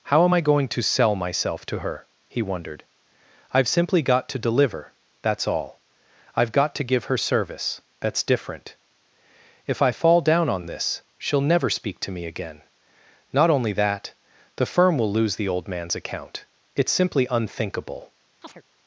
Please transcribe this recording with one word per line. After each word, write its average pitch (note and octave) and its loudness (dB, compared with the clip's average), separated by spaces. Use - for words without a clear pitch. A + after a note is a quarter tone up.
"How D#3 4
am F3 4
I F3 2
going D3 4
to - -4
sell A2 2
myself F2+ -4
to G2 -4
her?" F2 -6
he - -4
wondered. E2+ -6
"I've C3 2
simply F3 2
got B2+ 0
to B2+ -6
deliver, A2+ 0
that's G#2+ -2
all. D#2+ -4
I've A#2+ 0
got C#3+ 2
to C#3 -4
give B2 0
her C3 -2
service F#2+ -2
that's - -4
DIFFERENT. - -4
If C3 -2
I C3 4
fall E3 4
down D#3+ 2
on F#2 -2
this, - -6
she'll - 0
never D3 2
speak - -6
to - -8
me F2 -6
again. E2 -10
Not D3+ 4
only B2 2
that, G2+ -2
the B2+ 0
firm F3 2
will A2 0
lose G#2+ 2
the G2 -2
old F2+ -2
man's F2 -6
account. - -10
It's - 0
simply D3+ 0
unthinkable." G2 -4